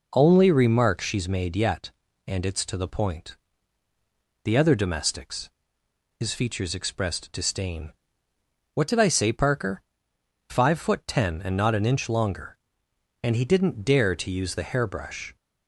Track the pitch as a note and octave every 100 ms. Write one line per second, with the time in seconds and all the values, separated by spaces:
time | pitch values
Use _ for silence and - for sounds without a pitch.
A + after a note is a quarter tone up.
0 | _ B2+ D3+ F#3 F#3+ C#3+ A#2+ A2+ A#2 F2+
1 | - G#2 F2+ F#2+ F2+ F2+ A2 E2 - _
2 | _ _ - F#2+ F#2 F#2+ - F#2 F2+ -
3 | G#2 E2 - - _ _ _ _ _ _
4 | _ _ _ _ - A#2 D#3+ A#2 F#2+ D#2
5 | - - - - - _ _ _ _ _
6 | _ _ A2+ - A#2+ - F2+ F#2 - -
7 | F#2 - - - - - F#2+ E2 D#2 _
8 | _ _ _ _ _ _ _ - D#3 A#3
9 | G#3 - G#2 - C#3 C#3 F#3+ G3 _ _
10 | _ _ _ _ _ - B2+ E3 - G3+
11 | - - F#2+ D#2+ F#2+ F#2+ A2 G#2+ G#2+ C3+
12 | - A2+ G#2+ F2 - _ _ _ _ _
13 | _ _ A#2+ A2+ B2+ F#3 F#3 A2+ G2 C#3
14 | G2+ F2 - F#2 F#2 - E2+ B2+ A2+ E2
15 | - - - _ _ _